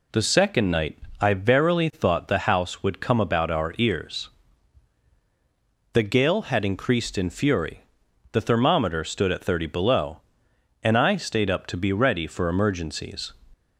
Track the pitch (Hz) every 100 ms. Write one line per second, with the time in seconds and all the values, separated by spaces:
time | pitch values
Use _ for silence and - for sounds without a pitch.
0 | _ 110 104 175 196 131 98 82 78 -
1 | - - 104 98 98 131 160 175 160 -
2 | 95 85 - 95 - 92 87 - 98 90
3 | - 120 90 85 82 80 80 82 117 82
4 | - - - _ _ _ _ _ _ _
5 | _ _ _ _ _ _ _ _ _ 120
6 | 104 127 139 208 - 120 98 95 - 120
7 | - - 90 - 143 113 80 - _ _
8 | _ _ _ 113 - 117 135 175 98 82
9 | 78 - 95 82 - 85 80 85 101 123
10 | 73 80 _ _ _ _ _ _ 113 113
11 | 156 196 - 110 98 90 - 90 98 98
12 | 131 90 80 - 87 90 104 87 80 -
13 | - - - - - - _